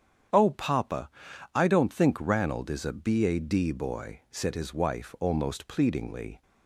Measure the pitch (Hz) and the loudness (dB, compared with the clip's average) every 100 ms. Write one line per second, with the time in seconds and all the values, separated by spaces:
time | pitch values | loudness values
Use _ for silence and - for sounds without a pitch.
0 | _ _ _ 196 214 143 - 135 - 69 | _ _ _ 6 6 2 0 0 0 -6
1 | 60 - - - - 127 175 185 123 - | -8 -18 -20 -18 -4 2 4 4 2 4
2 | 165 - 78 107 87 62 64 71 73 67 | 2 2 0 0 0 -2 -4 -4 -4 -4
3 | 110 110 98 85 78 98 85 67 67 58 | -2 2 2 0 0 0 0 -2 -6 -6
4 | 57 53 _ - 90 82 78 76 85 62 | -10 -16 _ -6 -4 -4 -6 -2 -2 -2
5 | 62 - 90 80 69 - - - 135 - | -10 -4 0 0 0 -4 -8 0 0 0
6 | 57 57 53 - _ _ | -6 -10 -12 -14 _ _